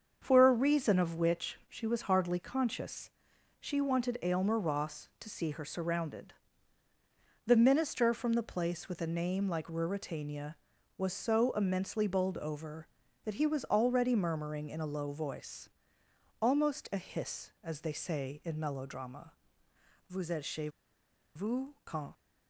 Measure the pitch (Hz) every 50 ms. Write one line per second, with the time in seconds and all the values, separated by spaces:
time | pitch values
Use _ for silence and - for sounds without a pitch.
0 | _ _ _ _ - - 262 254 262 262 254 226 262 294 294 294 - - 185 180
1 | 180 165 165 165 170 165 170 - - - - - - _ - - - 220 233 226
2 | - - 185 185 170 175 180 180 - - - 262 262 226 - - 90 - - -
3 | - - _ _ _ _ _ _ _ _ _ _ - - - 285 277 277 262 254
4 | 240 247 226 - - 180 180 185 190 202 220 226 185 160 147 147 151 156 - -
5 | - _ _ _ - 220 - - 165 160 143 - 147 - - 180 165 170 170 170
6 | 165 156 110 101 - 190 - _ _ _ _ _ _ _ _ _ _ _ _ _
7 | _ _ _ _ _ _ _ _ _ 214 240 220 233 262 269 302 320 - - -
8 | 247 233 233 - - 233 226 233 - - - 180 170 170 175 - - - 175 -
9 | 170 160 170 170 170 180 185 190 202 190 175 160 156 - 165 165 165 170 196 196
10 | - - 170 151 147 147 147 147 143 147 160 _ _ _ _ _ _ _ _ -
11 | 190 185 - - - - 220 220 240 262 - - 202 185 185 185 190 - - 214
12 | 208 196 180 190 185 190 175 - - 156 151 147 160 156 151 160 156 _ _ _
13 | _ _ _ _ _ 220 196 220 302 302 311 285 - - 214 214 240 247 247 247
14 | 247 254 247 208 175 170 160 151 151 151 151 151 151 151 - 165 160 151 147 147
15 | 147 143 143 151 156 143 131 135 - - - - - - _ _ _ _ _ _
16 | _ _ _ _ _ _ _ _ 220 240 277 294 302 294 269 - - - - 190
17 | - - - 165 120 - - - - - _ _ - 165 160 - - 160 147 -
18 | - - 165 147 135 131 143 147 _ 170 156 156 156 147 139 135 131 135 - 135
19 | 131 123 127 143 - 160 _ _ _ _ _ _ _ _ _ _ _ _ _ _
20 | _ _ 180 190 175 156 170 156 143 - - 160 151 151 - _ _ _ _ _
21 | _ _ _ _ _ _ _ 151 190 220 240 254 269 285 285 _ _ - - 156
22 | 143 139 - _ _ _ _ _ _